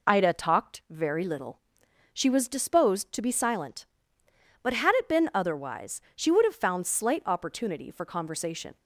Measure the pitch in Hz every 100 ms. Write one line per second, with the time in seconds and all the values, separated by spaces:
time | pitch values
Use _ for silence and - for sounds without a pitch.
0 | - 202 180 156 - 175 - - _ 156
1 | 156 160 185 147 123 - _ _ _ _
2 | _ - 269 269 240 269 - 339 254 196
3 | - - 233 - 240 220 139 - - _
4 | _ _ _ _ _ _ 247 240 320 494
5 | - 320 320 196 175 151 139 113 101 -
6 | _ - 302 359 453 - 196 180 175 -
7 | 220 294 - 175 170 - 220 156 127 -
8 | 170 175 160 160 170 165 - -